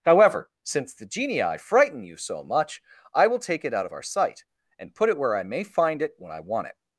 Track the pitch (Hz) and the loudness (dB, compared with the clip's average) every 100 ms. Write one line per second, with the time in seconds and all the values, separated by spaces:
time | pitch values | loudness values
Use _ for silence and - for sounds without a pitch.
0 | - 175 214 - - _ - 147 127 - | 6 8 6 4 -10 _ -6 -6 -6 -16
1 | 104 202 277 170 90 80 - 226 285 143 | -12 -8 -4 -2 -2 -4 2 4 4 0
2 | 90 82 - 82 71 135 151 - _ - | -14 -14 -10 -10 -2 -2 -2 -8 _ -20
3 | _ - 214 240 214 160 139 107 92 71 | _ 2 4 2 -4 -6 -4 -4 -6 -10
4 | - 202 185 - _ _ _ _ - _ | -8 -2 -2 -4 _ _ _ _ -20 _
5 | 220 160 131 104 95 123 - - 165 156 | 0 0 -2 -2 -4 -8 -4 0 0 0
6 | 151 _ 87 80 82 110 85 - _ | -6 _ -14 -14 -6 -6 -6 -16 _